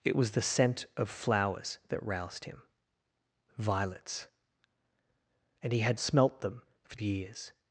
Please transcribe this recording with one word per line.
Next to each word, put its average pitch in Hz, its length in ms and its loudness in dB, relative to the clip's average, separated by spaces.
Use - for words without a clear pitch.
It - 120 2
was 123 160 4
the 120 100 0
scent - 440 2
of 104 120 -2
flowers - 680 0
that - 140 -4
roused 92 420 -6
him. - 180 -14
Violets! 98 720 -2
And 117 100 -2
he 120 80 4
had 113 200 2
smelt 135 420 4
them 107 220 -6
for - 180 -18
years 101 520 -6